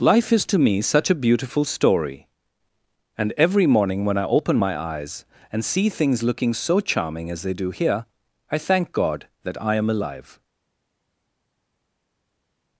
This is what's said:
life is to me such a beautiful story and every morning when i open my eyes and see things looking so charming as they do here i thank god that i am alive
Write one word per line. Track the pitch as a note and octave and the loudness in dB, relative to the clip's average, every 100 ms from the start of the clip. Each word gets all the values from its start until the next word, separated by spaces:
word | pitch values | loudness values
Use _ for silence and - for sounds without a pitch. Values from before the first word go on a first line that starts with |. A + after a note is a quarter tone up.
life | B2+ A3 - | 6 4 4
is | A#3 - | 0 2
to | F#3+ | 2
me | B2+ G2 | 4 2
such | - D3 - | 2 0 2
a | E3 | 0
beautiful | A#2+ A#2+ B2+ - | 2 2 0 -2
story | D3 - B2+ F#2 D2+ C2+ _ _ _ _ _ _ _ _ _ - | -2 2 2 2 -2 -8 _ _ _ _ _ _ _ _ _ -4
and | G#2+ - | -4 2
every | E3+ G3+ E3+ | 2 4 4
morning | A#2 G2 F#2+ | 4 2 0
when | G2+ G2 | 0 -2
i | |
open | F2+ C3+ E3 C3+ | 0 0 2 0
my | F#2+ | 0
eyes | D#2+ E2 D2+ D2 - _ _ - | -2 -6 -6 -8 -12 _ _ -8
and | A2 | -6
see | - F#3 G#3 | -4 -2 -2
things | - D3 A#2+ | 0 0 2
looking | A#2 A#2+ A#2+ | 0 0 -2
so | A#2 - F#3 | -2 0 0
charming | - - D#2+ D#2+ E2 | 0 -2 -2 -6 -6
as | E2+ | -6
they | F#2+ | -4
do | F#2 F#2 | -4 -4
here | F2+ E3 G#2+ - _ _ _ _ | -2 -2 -2 -6 _ _ _ _
i | D#3 | -6
thank | - F#3 F3 | 0 0 0
god | - E2+ D2+ - _ | -2 -2 -2 -10 _
that | F#2 - | -10 -4
i | A2 G#2+ | 0 0
am | A2 | 0
alive | A2 D2+ C#2 - - _ _ _ _ _ _ _ _ _ _ _ _ _ _ _ _ _ _ _ _ _ _ _ | -2 -4 -8 -16 -20 _ _ _ _ _ _ _ _ _ _ _ _ _ _ _ _ _ _ _ _ _ _ _